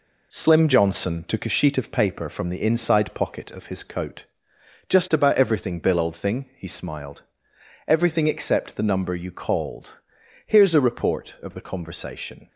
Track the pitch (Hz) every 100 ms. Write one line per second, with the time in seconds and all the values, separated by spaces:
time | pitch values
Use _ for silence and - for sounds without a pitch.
0 | _ _ _ - - 160 160 127 98 95
1 | 92 82 - 113 110 - 147 135 - -
2 | 104 - 78 - 90 90 110 113 - 107
3 | 104 - 92 - - 95 - 92 - -
4 | 78 - - _ _ _ _ _ _ 185
5 | - 156 143 131 117 110 98 87 95 87
6 | 82 82 98 120 135 _ 92 - 90 76
7 | 71 71 _ _ _ _ - - - 156
8 | 170 170 151 - - 107 - - 107 95
9 | 90 87 90 - - 90 73 58 - -
10 | _ _ _ - _ 214 196 156 127 -
11 | 95 78 - - 95 95 - 92 82 -
12 | 69 65 - 64 -